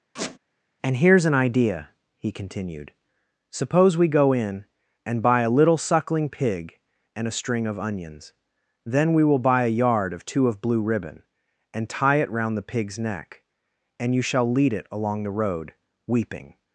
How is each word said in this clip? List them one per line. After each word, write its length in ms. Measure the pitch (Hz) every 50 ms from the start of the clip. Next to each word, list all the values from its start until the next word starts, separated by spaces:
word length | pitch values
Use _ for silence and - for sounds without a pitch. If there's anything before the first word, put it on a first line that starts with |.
| _ _ _ - - - - _ _ _ _ _ _ _ _ _
"And 140 | - 131 131
here's 300 | 123 160 185 190 190 160
an 80 | 165 147
idea," 560 | 131 131 127 117 127 120 110 92 78 76 _ _ _ _ _ _
he 140 | _ - 110
continued. 640 | 101 - 101 92 - 104 95 90 82 73 73 - _ _ _ _ _ _ _ _ _ _ _ _
"Suppose 460 | - - 135 - - 180 185 190 165
we 120 | 165 175 165
go 240 | 143 147 143 135
in 320 | 131 123 113 101 98 98 101 _ _ _ _ _ _ _ _
and 180 | 110 120 117
buy 200 | 107 123 123 123
a 80 | 117 117
little 260 | 120 139 156 165 165
suckling 520 | 147 - - 170 160 - - 160 160 151 139
pig 500 | - - 143 117 98 85 85 82 _ _ _ _ _ _ _ _ _
and 120 | 107 113
a 100 | 113 110
string 300 | - - - 120 117 113
of 120 | 110 104 101
onions. 540 | 98 107 104 95 85 80 78 76 - - _ _ _ _ _ _ _ _ _ _ _
Then 280 | 117 117 139 156 165
we 120 | 160 156 156
will 140 | 151 147 131
buy 260 | 120 131 127 127 123
a 140 | 117 113 113
yard 340 | 123 123 117 107 98 92
of 120 | 87 87 -
two 220 | - - 143 131
of 140 | 123 110 101
blue 200 | - 117 117 113
ribbon 420 | 104 107 113 107 85 78 71 - _ _ _ _ _ _ _ _ _ _
and 160 | - 113 113 -
tie 280 | - - 139 135 143
it 140 | 147 151 -
round 260 | 107 117 113 113 110
the 140 | 104 98 -
pig's 280 | - 120 107 101 98 107
neck, 440 | 113 113 101 82 69 _ - _ _ _ _ _ _ _ _ _ _ _ _ -
and 160 | 120 123 127
you 80 | 127
shall 280 | 120 - - 131 123 120
lead 220 | 123 135 143 135
it 140 | 110 92 - _
along 320 | - 107 107 104 104 107
the 140 | 104 101 98
road, 380 | 107 107 101 87 82 80 - _ _ _ _ _ _ _
weeping. 480 | - 120 120 107 _ - 78 69 69 - _ _ _